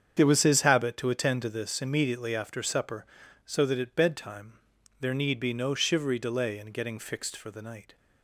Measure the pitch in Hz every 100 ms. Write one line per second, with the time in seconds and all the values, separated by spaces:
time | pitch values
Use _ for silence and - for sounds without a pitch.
0 | _ - 143 147 156 139 147 127 120 -
1 | 127 123 143 127 117 110 104 - 135 147
2 | 135 120 117 113 104 127 - 139 - 107
3 | - - - - - - 139 127 123 -
4 | 170 151 - 101 104 - _ _ - _
5 | 131 131 143 123 123 120 131 135 - 165
6 | 143 120 120 120 120 104 107 107 117 107
7 | - - - - 110 104 110 110 - -
8 | _ _